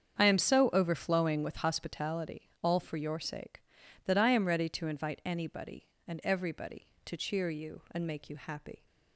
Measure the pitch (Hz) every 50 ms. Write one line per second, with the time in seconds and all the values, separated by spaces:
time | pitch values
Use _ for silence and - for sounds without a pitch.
0 | _ _ _ - 202 208 196 180 - - 262 269 269 233 - 196 185 165 170 -
1 | - - 165 165 165 160 156 151 151 147 - - - 160 160 - - 156 - -
2 | 151 156 165 165 165 - - - _ _ _ _ - 170 175 180 - - - 156
3 | 147 151 156 160 - - - - - - - - _ _ _ - - - - -
4 | _ - 185 196 214 247 254 226 196 180 170 165 165 165 - - 170 156 151 143
5 | 160 151 - - _ 185 175 170 165 - - - - - - - _ _ _ _
6 | _ - 165 160 - 185 190 180 185 170 - - - - - - _ _ _ _
7 | _ - 175 160 - - 208 196 185 170 156 151 156 156 - - - - - 175
8 | 170 165 151 147 - - 147 143 - - 151 151 _ - - - _ _ _ _
9 | _ _ _